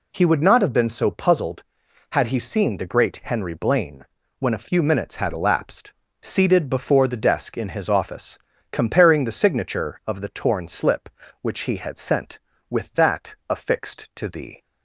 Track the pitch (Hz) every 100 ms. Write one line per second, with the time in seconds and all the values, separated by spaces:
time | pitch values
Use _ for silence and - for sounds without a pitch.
0 | _ - 175 156 170 240 160 120 117 -
1 | 110 - - 147 85 85 _ _ _ _
2 | _ 156 117 123 - 220 175 95 92 120
3 | 110 - - 117 90 82 113 135 76 67
4 | - _ _ _ 131 113 - 175 151 139
5 | - - 92 82 95 87 - - - _
6 | _ _ - - 190 180 143 131 - 139
7 | 131 120 110 82 - - 104 92 92 101
8 | 87 71 - - _ _ _ - 113 180
9 | 170 151 120 - 202 135 - 95 78 -
10 | - 98 98 - 127 101 87 - 156 98
11 | - _ - _ 117 - - 98 76 -
12 | - 127 - - _ _ _ 120 - -
13 | 156 80 - - - - - - - -
14 | - - 101 82 58 - _ _